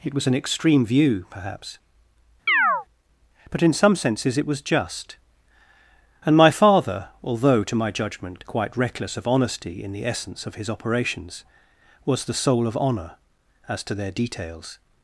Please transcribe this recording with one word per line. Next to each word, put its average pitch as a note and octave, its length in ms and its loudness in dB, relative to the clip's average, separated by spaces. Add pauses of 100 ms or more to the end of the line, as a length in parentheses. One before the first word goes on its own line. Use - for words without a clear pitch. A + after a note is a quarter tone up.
It D3 120 -6
was C#3 100 -2
an C3 80 2
extreme C#3+ 520 2
view A#2+ 440 2
perhaps; - 480 -12 (1700)
but - 120 -2
in E3 120 6
some G#3 220 6
senses, A#2+ 420 -2
it D3 80 -2
was C#3+ 160 -4
just: - 560 -4 (1040)
and D#3 140 6
my D#3+ 140 10
father, D3+ 600 4 (140)
although B2 400 2
(to B2 120 -4
my A2 140 0
judgment) G2 560 -8
quite - 320 -4
reckless A#2+ 400 -4
of G#2+ 100 -6
honesty A#2 560 -2
in G2+ 80 -10
the G2+ 140 -8
essence - 400 -8
of - 80 -10
his G#2+ 160 -8
operations, A2 760 -6 (600)
was C3 200 -2
the A#2 100 -6
soul A#2+ 320 2
of A2 100 -4
honour A#2+ 380 -2 (520)
as G#2+ 180 -6
to A2 100 -6
their G2 160 -6
details. F#2 680 -8 (260)